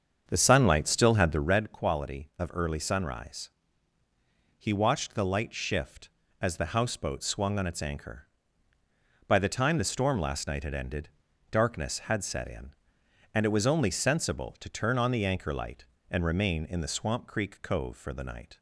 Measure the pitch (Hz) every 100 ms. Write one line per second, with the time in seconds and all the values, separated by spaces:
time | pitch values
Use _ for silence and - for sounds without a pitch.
0 | _ _ _ 110 - 131 113 76 - -
1 | 117 110 85 76 73 101 107 - 101 78
2 | 69 69 73 - 87 87 85 78 - 98
3 | 82 60 - - - _ _ _ _ _
4 | _ _ _ _ _ _ 107 101 107 143
5 | - - 95 98 117 - - 92 71 -
6 | - _ _ _ 95 - 80 117 120 -
7 | 78 67 - - 101 104 90 - 73 71
8 | - 57 _ _ _ _ _ _ _ _
9 | _ _ - 104 95 - 131 165 95 -
10 | 135 123 71 71 - 71 71 69 64 73
11 | 76 _ _ _ _ 110 117 - 69 -
12 | - 110 - 65 62 57 65 - _ _
13 | _ _ _ 110 107 107 113 160 107 -
14 | 127 156 - 73 60 - 98 - 110 127
15 | 123 123 98 92 - 67 58 62 - _
16 | _ 92 85 87 104 80 80 87 71 -
17 | 107 117 - - 101 - - 90 64 -
18 | - 65 65 58 - -